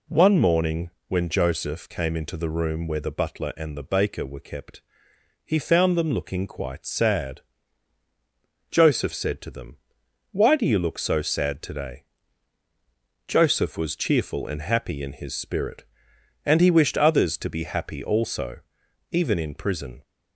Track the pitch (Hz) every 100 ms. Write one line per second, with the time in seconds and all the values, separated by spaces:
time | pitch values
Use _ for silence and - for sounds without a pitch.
0 | _ 147 196 190 95 82 82 80 85 _
1 | _ 92 87 98 87 82 76 78 - -
2 | 82 80 78 80 80 80 82 80 82 78
3 | 73 71 80 - 76 - 78 71 69 95
4 | 101 - 69 69 - 73 - - _ _
5 | _ _ _ _ _ 156 - 170 185 170
6 | 160 104 - 92 98 - 65 67 - -
7 | 113 95 67 67 _ _ _ _ _ _
8 | _ _ _ _ _ _ _ - 160 131
9 | - - 78 73 - 65 60 65 _ _
10 | _ _ _ 190 226 302 185 - 85 -
11 | - 80 76 - 73 71 - 73 67 64
12 | _ _ _ _ _ _ _ _ _ _
13 | _ _ - 160 160 - 87 - 80 -
14 | - 143 - 73 57 76 80 117 - 71
15 | 69 71 71 - - 82 67 - _ _
16 | _ _ _ _ 143 160 180 165 143 -
17 | 156 156 87 - 85 82 80 87 - 73
18 | - 107 113 - 62 - _ _ _ _
19 | _ 180 147 90 78 71 104 85 69 60
20 | _ _ _